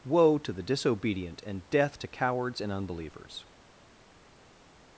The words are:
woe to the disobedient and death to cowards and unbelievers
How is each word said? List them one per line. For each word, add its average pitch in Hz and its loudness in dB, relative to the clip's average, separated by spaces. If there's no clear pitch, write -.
woe 156 6
to 143 -6
the 90 -8
disobedient 98 -2
and 98 -8
death 143 2
to - -10
cowards 123 -2
and 104 -4
unbelievers 90 -8